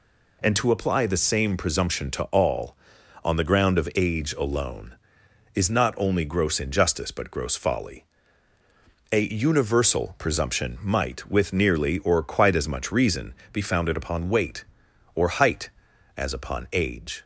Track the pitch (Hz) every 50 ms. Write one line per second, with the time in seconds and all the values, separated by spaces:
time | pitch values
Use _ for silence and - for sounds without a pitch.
0 | _ _ _ _ _ _ _ _ - 113 101 - - 120 113 - - 131 113 131
1 | 123 98 101 87 - - 117 107 110 104 95 85 - 90 78 95 90 87 - -
2 | 71 67 - - - - - 95 90 76 65 60 58 - - _ _ - - -
3 | _ _ - - - 82 82 82 80 78 95 98 98 95 92 87 73 - - 95
4 | 92 87 82 80 73 73 - - 73 71 71 71 69 64 58 53 52 50 - _
5 | _ _ _ _ _ _ _ _ _ _ _ 101 92 82 113 123 123 110 - -
6 | 101 98 92 87 80 73 80 87 80 76 - - - 67 69 98 92 - - -
7 | - - - 65 60 - - 69 62 - - - - 76 60 55 50 50 - -
8 | _ _ _ _ _ _ _ _ _ _ _ _ _ _ _ _ _ - _ _
9 | _ _ 110 107 107 - 110 104 117 156 165 143 123 101 117 117 120 - - 65
10 | 57 - - - - 82 76 - 76 64 - - - 62 60 - - 98 107 104
11 | 73 64 62 - - - 95 104 98 - 95 92 104 101 87 76 73 73 85 85
12 | - 87 87 82 78 - - - 104 101 92 80 71 76 69 65 - - - 120
13 | 131 107 85 67 55 52 - - - - - 104 104 - 95 87 85 80 80 -
14 | - - 85 85 85 90 110 113 90 69 - - - - _ _ _ _ _ _
15 | _ _ _ 80 87 87 - - 139 123 80 - - - _ _ _ _ _ _
16 | _ _ _ - 69 67 67 67 - - 67 60 62 - - 92 80 64 58 57
17 | - - - - -